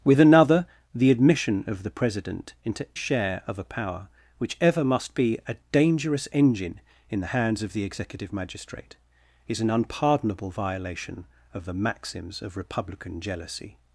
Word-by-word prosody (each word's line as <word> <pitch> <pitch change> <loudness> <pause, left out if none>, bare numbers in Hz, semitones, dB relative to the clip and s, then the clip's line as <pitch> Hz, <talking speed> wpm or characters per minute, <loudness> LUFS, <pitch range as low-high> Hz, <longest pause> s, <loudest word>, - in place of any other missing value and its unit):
With 135 +1 +6
another, 160 +2 +9 0.3
the 130 +2 +6
admission 130 - +4
of 100 -4 -6
the - - -6
President 105 - -4
into - - -5
share - - -2
of - - -7
a - - -7
power 90 +1 -8 0.3
which - - -5
ever 170 -2 +4
must 130 -1 -1
be 115 -4 +1
a 115 - -5 0.2
dangerous 150 -1 +2
engine 120 - +2 0.3
in 105 - -3
the 90 - -6
hands 110 -3 0
of 105 - -7
the 105 -2 -3
executive 100 - -9
magistrate, - - -10 0.5
is 110 0 -4
an 110 0 +1
unpardonable 115 - 0
violation 95 -3 -7 0.3
of 90 +2 -11
the 90 - -8
maxims 110 +5 -6
of - - -11
republican 85 - -8
jealousy. 85 -9 -9
115 Hz, 155 wpm, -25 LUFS, 95-145 Hz, 0.5 s, another